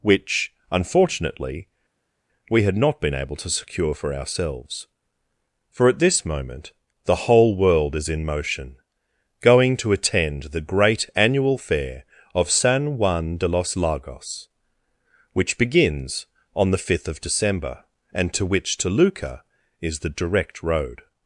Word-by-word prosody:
which, 100 Hz, -2 st, +2 dB, 0.2 s
unfortunately, 90 Hz, -, 0 dB, 0.8 s
we 115 Hz, -1 st, +4 dB
had 95 Hz, -1 st, +1 dB
not 145 Hz, +7 st, +1 dB
been 75 Hz, -, -1 dB
able 65 Hz, 0 st, -6 dB
to -, -, -9 dB
secure -, -, -2 dB
for 70 Hz, -, -6 dB
ourselves; 65 Hz, -2 st, -6 dB, 0.8 s
for 125 Hz, -, +4 dB
at 125 Hz, -, +2 dB
this 175 Hz, -, +4 dB
moment, 70 Hz, -6 st, -8 dB, 0.3 s
the -, -, 0 dB
whole 115 Hz, -3 st, +7 dB
world 80 Hz, -5 st, +3 dB
is 75 Hz, +1 st, -4 dB
in 80 Hz, 0 st, -4 dB
motion, 75 Hz, -4 st, -5 dB, 0.6 s
going 125 Hz, +1 st, +6 dB
to 105 Hz, -3 st, 0 dB
attend 75 Hz, -7 st, 0 dB
the 80 Hz, +1 st, -7 dB
great 105 Hz, +6 st, +2 dB
annual 135 Hz, +4 st, +3 dB
fair 65 Hz, -3 st, -4 dB, 0.3 s
of 90 Hz, -1 st, 0 dB
San 135 Hz, +6 st, +3 dB
Juan 85 Hz, -5 st, -1 dB
de -, -, -1 dB
los 90 Hz, +1 st, -1 dB
Lagos; 80 Hz, -6 st, -5 dB, 0.9 s
which 95 Hz, +5 st, -1 dB
begins 85 Hz, -, +1 dB, 0.3 s
on 95 Hz, -2 st, +2 dB
the 95 Hz, -, +2 dB
fifth 95 Hz, -, -2 dB
of -, -, -8 dB
December, 90 Hz, -12 st, -2 dB, 0.3 s
and 90 Hz, -1 st, -2 dB
to 100 Hz, -, 0 dB
which 95 Hz, 0 st, -1 dB
Toluca 155 Hz, -, 0 dB, 0.4 s
is 80 Hz, -2 st, -5 dB
the 85 Hz, -, -5 dB
direct 85 Hz, +3 st, -3 dB
road. 80 Hz, -7 st, -3 dB
90 Hz, 140 wpm, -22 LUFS, 75-115 Hz, 0.9 s, whole